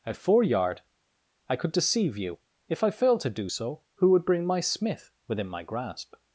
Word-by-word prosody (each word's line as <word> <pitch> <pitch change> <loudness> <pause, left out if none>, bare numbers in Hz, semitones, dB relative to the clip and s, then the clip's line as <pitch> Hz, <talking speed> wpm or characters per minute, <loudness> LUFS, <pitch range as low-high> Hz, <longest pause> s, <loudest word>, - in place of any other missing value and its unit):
At - - -5
four 220 +6 +4
yard, 90 - +1 0.7
I - - +2
could 175 -2 -4
deceive 170 - +2
you. 90 -4 -6 0.3
If 165 +6 -3
I 215 - +5
failed 250 +1 +3
to 130 - -2
do 105 -4 -6
so, 120 - -5
who 185 -1 +5
would 180 -2 +5
bring 175 -1 +2
my 180 0 +1
Smith 210 +4 -2 0.2
within 105 -4 -3
my 85 -2 -8
grasp? - - -8
170 Hz, 200 wpm, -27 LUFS, -, 0.7 s, I